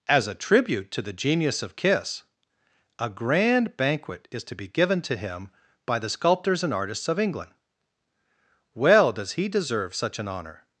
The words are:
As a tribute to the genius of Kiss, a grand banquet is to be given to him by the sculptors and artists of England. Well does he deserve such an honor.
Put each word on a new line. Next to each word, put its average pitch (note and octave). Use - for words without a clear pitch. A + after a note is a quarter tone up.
As C3
a G2
tribute C#3+
to -
the G#2
genius D3
of G2+
Kiss, -
a A#2
grand F#3
banquet C3+
is A#2+
to -
be G2
given F3
to C3
him F#2+
by A#2
the G#2+
sculptors F3+
and D#3
artists G2
of E3
England. D3+
Well D#3
does G2+
he F#3+
deserve B2
such -
an G#2+
honor. F2